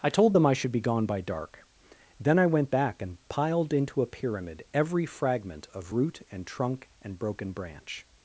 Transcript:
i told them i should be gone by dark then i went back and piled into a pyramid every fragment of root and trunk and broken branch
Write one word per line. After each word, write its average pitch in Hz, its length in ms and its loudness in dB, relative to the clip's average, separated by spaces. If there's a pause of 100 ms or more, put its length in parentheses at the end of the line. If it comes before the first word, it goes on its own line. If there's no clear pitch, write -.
i 147 60 2
told 202 260 6
them 170 120 8
i 139 80 6
should 127 180 0
be 117 100 0
gone 113 260 2
by 104 140 -2
dark 82 440 -8 (560)
then 160 180 4
i 180 80 6
went 151 240 2
back 131 300 0
and 90 160 -8 (120)
piled 156 440 -2
into 139 280 0
a 120 60 0
pyramid 90 680 -6
every 165 320 0
fragment 104 680 -4
of 95 220 -8
root 131 380 0
and 95 160 -10
trunk 127 420 -4 (140)
and 98 160 -12
broken 101 340 -6
branch - 540 -12 (200)